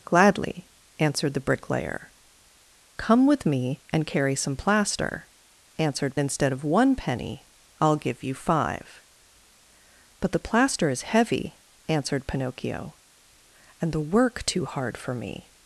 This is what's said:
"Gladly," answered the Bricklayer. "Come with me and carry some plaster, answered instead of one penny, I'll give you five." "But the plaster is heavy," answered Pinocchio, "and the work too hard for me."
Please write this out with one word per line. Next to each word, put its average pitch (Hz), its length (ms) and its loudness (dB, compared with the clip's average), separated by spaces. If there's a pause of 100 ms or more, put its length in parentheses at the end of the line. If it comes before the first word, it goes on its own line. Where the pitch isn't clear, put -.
"Gladly," - 600 4 (320)
answered 147 340 0
the 139 60 -2
Bricklayer. - 720 -4 (880)
"Come 247 280 4
with 277 200 4
me 135 360 0 (100)
and 156 140 2
carry 135 300 0
some 139 200 -4
plaster, - 720 -2 (520)
answered 147 400 -2
instead 139 340 0
of 135 120 -6
one 233 300 4
penny, - 520 -6 (340)
I'll 151 160 4
give 131 260 -4
you 131 120 -4
five." - 680 -2 (1160)
"But 185 120 0
the 170 60 0
plaster 233 500 2
is 127 140 -2
heavy," - 560 0 (300)
answered 143 380 -2
Pinocchio, 131 680 -6 (840)
"and 160 120 -2
the 156 80 -2
work 214 440 0
too 170 200 -2
hard 127 320 -6
for - 180 -6
me." - 360 -10 (160)